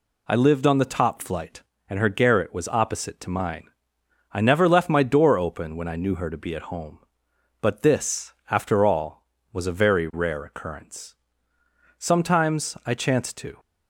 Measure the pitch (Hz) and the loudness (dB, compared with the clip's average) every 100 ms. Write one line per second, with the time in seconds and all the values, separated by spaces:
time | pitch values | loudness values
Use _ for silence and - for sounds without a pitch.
0 | _ _ - 113 135 139 143 139 131 - | _ _ -2 2 4 4 4 2 0 2
1 | 120 - - 90 80 - _ _ _ 98 | 0 0 -8 -8 -8 -16 _ _ _ 0
2 | 110 98 123 107 82 90 - 117 113 - | 0 2 4 4 0 -6 -4 -2 -2 -4
3 | - - - 90 90 78 - _ _ _ | -8 -10 -8 -6 -6 -8 -16 _ _ _
4 | _ _ _ 101 110 147 180 175 170 147 | _ _ _ 0 2 4 4 4 4 0
5 | 127 143 156 101 85 - 82 80 85 82 | 4 4 4 4 0 -4 -8 -6 -6 -4
6 | 95 85 85 80 85 80 - 87 78 - | -4 -2 -6 -6 -8 -8 -8 -10 -10 -16
7 | _ _ _ _ _ _ 110 - 151 123 | _ _ _ _ _ _ -4 2 0 2
8 | - - - _ - 104 - 202 104 85 | -2 -8 -10 _ -4 -4 0 2 4 2
9 | 78 - _ _ _ 92 90 85 104 95 | -4 -12 _ _ _ -8 -6 0 2 2
10 | 80 80 85 73 73 - 80 73 - - | -2 -4 -4 -4 -10 -14 -12 -14 -16 -20
11 | - _ _ _ _ _ _ _ _ _ | -20 _ _ _ _ _ _ _ _ _
12 | - 175 170 175 160 156 - - - 123 | 0 0 2 2 2 -2 -6 -10 -6 -2
13 | - 127 - - 76 - _ _ | 0 0 -2 -12 -14 -16 _ _